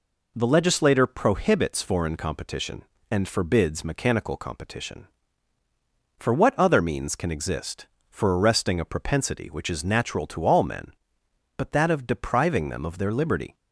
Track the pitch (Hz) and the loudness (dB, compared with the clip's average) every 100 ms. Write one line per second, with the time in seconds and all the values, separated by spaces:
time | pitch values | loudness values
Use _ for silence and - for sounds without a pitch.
0 | _ _ _ 113 117 156 175 - 147 131 | _ _ _ -2 2 4 4 4 4 6
1 | 131 - 113 98 - 208 90 - - 90 | 4 2 0 2 2 2 0 -4 -2 0
2 | 80 82 80 76 82 69 - - _ _ | 0 -2 -4 -6 -8 -8 -8 -10 _ _
3 | _ 104 95 - 82 120 82 78 82 80 | _ -2 -2 -2 2 4 2 0 -8 -2
4 | 123 113 - 67 - - - - - - | 0 0 -2 -8 -8 -12 -14 -12 -12 -14
5 | 98 _ _ _ _ _ _ _ _ _ | -20 _ _ _ _ _ _ _ _ _
6 | _ _ - 123 240 - 185 123 85 71 | _ _ 0 4 4 4 4 4 2 -2
7 | 71 - 87 76 87 78 - - - _ | -6 -6 -4 -4 -4 -4 -6 -14 -18 _
8 | _ - 104 90 107 113 - 90 80 - | _ -2 0 4 4 4 0 -2 -4 -6
9 | - 143 - - - 76 - 80 85 113 | -2 -2 -2 -8 -8 -8 -6 -4 0 0
10 | - 90 76 - 90 170 82 50 - _ | 0 -4 -4 -2 2 2 2 -6 -14 _
11 | _ _ _ _ _ - 135 147 165 156 | _ _ _ _ _ -10 -4 0 0 0
12 | 123 - - 120 165 127 73 60 82 87 | -2 -6 0 0 2 0 -2 -6 -8 -4
13 | 98 117 160 87 52 _ _ | -4 -2 -2 -2 -4 _ _